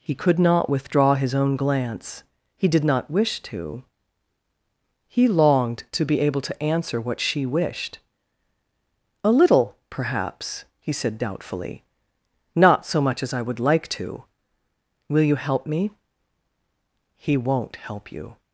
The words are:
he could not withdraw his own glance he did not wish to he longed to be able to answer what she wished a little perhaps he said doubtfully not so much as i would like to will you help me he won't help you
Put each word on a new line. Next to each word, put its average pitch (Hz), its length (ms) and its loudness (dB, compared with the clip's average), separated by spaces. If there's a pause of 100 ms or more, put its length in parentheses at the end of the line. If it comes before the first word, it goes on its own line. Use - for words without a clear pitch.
he - 140 -4
could 170 240 2
not 175 300 2
withdraw 139 440 2
his 135 220 -2
own 139 200 2
glance 131 680 -4 (340)
he 190 100 0
did 156 180 2
not 135 260 0
wish 208 320 -2
to 87 400 -8 (1200)
he 247 200 2
longed 143 640 4
to - 140 -2
be 143 160 0
able 143 200 0
to - 220 -8
answer 156 380 -2
what 117 180 -6
she - 260 -2
wished - 540 -4 (1200)
a 214 80 4
little 226 440 6 (140)
perhaps - 760 -8 (160)
he 151 120 -4
said 110 260 -4
doubtfully 98 680 -8 (720)
not 175 300 4
so 156 160 -2
much 135 220 -2
as 127 100 -6
i 123 80 -4
would 120 180 -6
like 147 300 0
to - 360 -10 (840)
will 151 140 4
you 147 140 4
help 135 300 -2
me 175 260 -4 (1200)
he 147 200 0
won't 127 400 -2
help - 340 -12
you - 260 -12 (160)